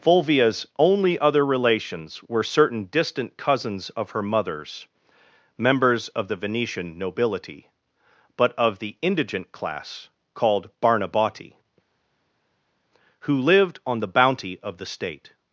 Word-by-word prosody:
Fulvia's 155 - +4
only 185 +3 +4
other 145 -1 +4
relations 115 - -1
were 115 -1 0
certain 115 -4 +2
distant 160 - -2
cousins 115 - -2
of 110 -5 -7
her 110 - -3
mother's, 100 -8 -4 0.7
members 125 -2 +3
of 115 -4 -5
the - - -3
Venetian 105 -6 -5
nobility, 95 +5 -4 0.7
but 125 - +3
of 115 -5 +1
the 105 -1 -9
indigent 190 +4 -2
class - - -9 0.2
called 105 0 0
Barnabotti, 110 -2 +1 1.7
who 140 -2 0
lived 180 +3 +5
on 120 -3 -2
the 105 - -3
bounty 125 -4 +2
of - - -9
the - - -12
state. - - -9
115 Hz, 120 wpm, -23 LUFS, 105-140 Hz, 1.7 s, lived